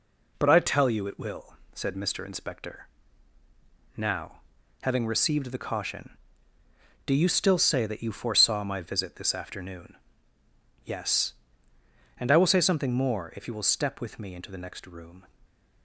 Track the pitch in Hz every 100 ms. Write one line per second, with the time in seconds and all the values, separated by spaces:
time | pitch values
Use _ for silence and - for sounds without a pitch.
0 | _ _ _ _ 139 165 170 143 135 110
1 | 98 - 113 90 - - - - 101 95
2 | 98 - 95 92 - 90 87 85 - _
3 | _ _ - - - - - - - -
4 | 107 90 80 - - _ _ _ 131 127
5 | 113 110 - 147 131 127 - 110 98 87
6 | - - - _ _ _ _ _ - _
7 | - 139 170 - 196 180 - 139 107 107
8 | 117 - 120 101 - 104 101 98 85 95
9 | 90 - - 92 87 98 92 90 90 -
10 | _ _ _ _ _ _ _ _ - 95
11 | 92 - - - _ _ _ - _ _
12 | _ - 127 151 180 185 196 165 131 123
13 | 131 107 82 - - 107 101 - 139 -
14 | 113 - 101 90 - 92 90 - 92 85
15 | 82 90 - _ - _ _ _